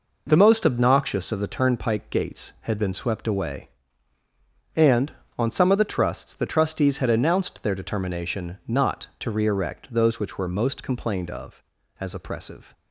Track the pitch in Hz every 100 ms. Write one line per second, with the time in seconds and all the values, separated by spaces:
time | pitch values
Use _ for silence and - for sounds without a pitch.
0 | _ _ - 156 208 220 143 120 123 135
1 | - 98 - 101 101 - 127 123 - 107
2 | - 110 85 - - _ - 104 98 95
3 | 123 110 - 98 80 69 - _ _ _
4 | _ _ _ _ _ _ _ - 156 120
5 | 143 - _ - 117 - 180 196 208 -
6 | 95 101 - - 120 156 156 - 143 135
7 | 123 113 147 185 185 - 110 95 92 101
8 | 92 87 87 98 87 90 - 123 120 -
9 | - _ - 107 107 98 87 - - 117
10 | 113 - 101 - 92 92 127 - - 123
11 | 117 98 85 62 65 - _ _ _ _
12 | 95 95 - 78 - 73 - _ _